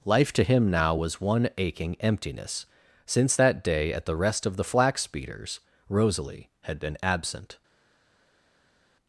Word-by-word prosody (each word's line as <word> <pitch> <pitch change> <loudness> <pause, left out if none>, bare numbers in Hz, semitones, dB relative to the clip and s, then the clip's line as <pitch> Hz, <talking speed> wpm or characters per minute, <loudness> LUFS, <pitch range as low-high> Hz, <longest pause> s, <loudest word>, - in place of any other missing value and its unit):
Life 145 +2 +3
to - - +4
him 125 -6 +4
now 80 -1 +3
was 80 -1 -3
one 110 +5 +1
aching 85 -2 -4
emptiness 110 -2 -3 0.4
since 125 +1 +3
that 130 -1 +4
day 75 +2 0
at 85 +1 -6
the 80 - -2
Rest 105 +7 0
of 105 -4 -2
the 100 - -2
Flax 130 +5 +2
beaters 70 -5 -9 0.3
Rosalie 100 -9 -1
had 80 -2 -7
been 75 0 -6
absent. 90 -3 -3
95 Hz, 145 wpm, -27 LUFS, 80-115 Hz, 0.4 s, to